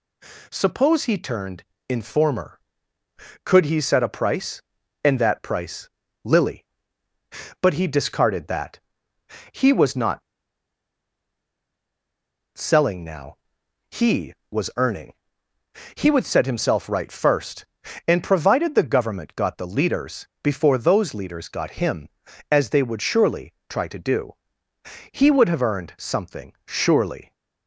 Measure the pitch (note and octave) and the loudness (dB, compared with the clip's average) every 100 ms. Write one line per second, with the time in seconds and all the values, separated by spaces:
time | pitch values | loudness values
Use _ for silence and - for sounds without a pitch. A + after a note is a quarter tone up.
0 | _ _ - - - - F#3 F#3 C#4+ D#4+ | _ _ -20 -20 -16 -2 -2 2 2 2
1 | - G3+ - A2+ F#2+ F2+ _ _ - B2 | 0 -4 -4 -6 -6 -10 _ _ -6 -6
2 | A2 D3+ D#3 A2+ D2+ _ _ _ _ _ | -2 2 2 0 -8 _ _ _ _ _
3 | _ _ - - - F#3 D3+ D#3 C#3 C3+ | _ _ -20 -16 4 4 6 -2 2 0
4 | A#2 - G#2+ D#3 - - _ _ _ _ | 0 -2 -2 -2 -6 -14 _ _ _ _
5 | D3 C3 A2+ - - G2 F2 - - _ | 0 2 2 0 -4 -6 -6 -14 -18 _
6 | _ _ G#2+ D#3+ A2+ C#2 _ _ _ _ | _ _ 2 2 2 -4 _ _ _ _
7 | _ _ _ - - - F3+ D3 F3+ C#3+ | _ _ _ -18 -18 0 0 2 0 0
8 | - - A#2+ F#2 D#2+ E2+ D2 - _ _ | -2 2 2 2 -4 -6 -6 -14 _ _
9 | _ _ _ - - - C4+ A3+ C#3 B2+ | _ _ _ -20 -20 2 2 4 2 2
10 | A2 - _ _ _ _ _ _ _ _ | -2 -4 _ _ _ _ _ _ _ _
11 | _ _ _ _ _ _ _ _ _ _ | _ _ _ _ _ _ _ _ _ _
12 | _ _ _ _ _ - - D#3 C3+ F2+ | _ _ _ _ _ -14 2 2 2 -4
13 | D#2+ D#2 C#2 - _ _ _ _ _ - | -12 -12 -16 -20 _ _ _ _ _ -4
14 | A#3 C3 C#2+ - _ G#2+ F#2 - B2+ F#2 | -2 -2 -4 -16 _ -6 -4 -2 -2 -2
15 | B1 _ _ _ _ _ _ - - - | -12 _ _ _ _ _ _ -20 -20 -2
16 | D4 D4 - D#3 C3 A#2 - G#2+ - G2 | 0 0 2 0 0 -2 0 -2 -2 -6
17 | - - D3+ F#2 - - - _ - - | -6 0 0 0 -4 -16 -20 _ -20 -6
18 | - F3 - F#3 D#3 C4+ E4 C#4 C#3 C3 | 0 0 2 2 4 2 2 0 2 0
19 | A2+ G2 D#2 - G2 - F2+ G#2+ E3+ F#2+ | 0 -8 -10 -4 -4 -4 -6 -2 -2 -2
20 | C#2 - - _ D3 C#3 D3+ C3 B2 G3+ | -6 -14 -18 _ -4 2 2 4 4 2
21 | F3 G#2+ F#2+ E2+ - F#2 D#2+ - E3+ F2+ | 0 -6 -8 -10 -10 -8 -8 -4 -4 -4
22 | C#2+ _ - - - D3 B2 C#3+ B2 A2 | -10 _ -20 -20 0 0 2 0 0 -4
23 | - A3+ F#3+ F2 C2 _ _ A2+ F2 F2+ | -2 2 2 0 -12 _ _ -6 -6 -6
24 | A2 A#2 A1+ _ _ _ _ _ - - | -2 -2 -4 _ _ _ _ _ -20 -20
25 | - - C#4+ C#4 F#3+ D#3 A#2+ G2 E2+ - | -20 2 4 6 4 2 0 -2 -8 -14
26 | - A#2 F2+ D#2 C2 _ - - - D3 | -6 -4 -4 -12 -14 _ -12 -2 2 4
27 | G2 C2+ - _ _ _ | 2 -6 -14 _ _ _